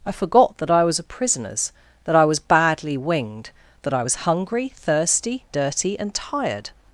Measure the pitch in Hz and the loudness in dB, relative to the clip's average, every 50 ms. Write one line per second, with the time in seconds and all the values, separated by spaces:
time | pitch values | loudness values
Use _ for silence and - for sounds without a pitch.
0 | - 202 190 - 196 165 - 240 254 - - - - 147 170 170 170 170 156 - | -8 -10 -6 -6 -6 4 6 6 6 6 2 -8 0 2 4 4 4 2 0 -2
1 | 170 _ - - 254 247 - 131 113 - 104 - - - _ _ _ _ _ _ | -6 _ -8 -6 -2 -2 -2 -4 -4 -8 -6 -6 -6 -8 _ _ _ _ _ _
2 | _ - 160 160 156 151 156 147 _ _ 175 160 165 165 156 - - 151 143 131 | _ 2 4 6 6 4 2 -2 _ _ 4 4 4 2 0 -2 -4 -6 -6 -4
3 | 131 160 170 151 120 107 107 110 - - _ _ _ _ _ _ - 143 139 127 | -2 -2 -2 -2 -2 -6 -10 -14 -16 -18 _ _ _ _ _ _ -4 -2 -2 -2
4 | 117 127 - - - 175 165 175 190 - 240 240 262 262 - - - - 151 151 | -2 -2 -4 -2 0 0 0 0 -2 -4 -4 -4 -4 -6 -10 -8 -2 0 0 2
5 | 165 165 - - - 226 247 262 _ _ - 143 139 139 - - - 185 202 - | 2 0 -2 -2 -2 -6 -8 -8 _ _ -4 -2 -2 -2 -2 -2 -4 -4 -4 -4
6 | 202 208 - - - - - 285 247 151 104 101 107 - - _ _ _ | -6 -6 -6 -8 -8 -6 -4 -4 -2 -2 -4 -6 -10 -14 -20 _ _ _